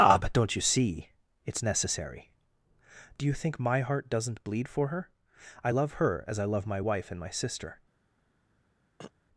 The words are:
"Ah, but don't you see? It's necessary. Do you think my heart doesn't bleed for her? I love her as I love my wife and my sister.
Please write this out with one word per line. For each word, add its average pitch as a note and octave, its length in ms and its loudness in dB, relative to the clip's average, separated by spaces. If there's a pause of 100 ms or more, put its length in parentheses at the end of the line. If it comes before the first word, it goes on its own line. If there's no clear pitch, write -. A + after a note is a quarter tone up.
"Ah, G3 140 8
but - 160 0
don't A2+ 220 4
you F#2+ 80 -2
see? G#2+ 480 2 (340)
It's - 160 -4
necessary. - 680 -2 (880)
Do C#3 80 -2
you C#3+ 60 4
think D#3+ 260 -2
my B2 220 4
heart C#3 280 -2
doesn't A2+ 340 -2
bleed G#2+ 240 -2
for C#3+ 200 0
her? E3+ 240 -6 (520)
I A#2+ 60 2
love C3+ 280 2
her G#2+ 340 2
as G#2+ 100 -4
I G2+ 60 0
love G2+ 220 0
my G2 140 -2
wife G2 320 -2
and F2+ 100 -8
my E2 100 -10
sister. - 500 -8 (1600)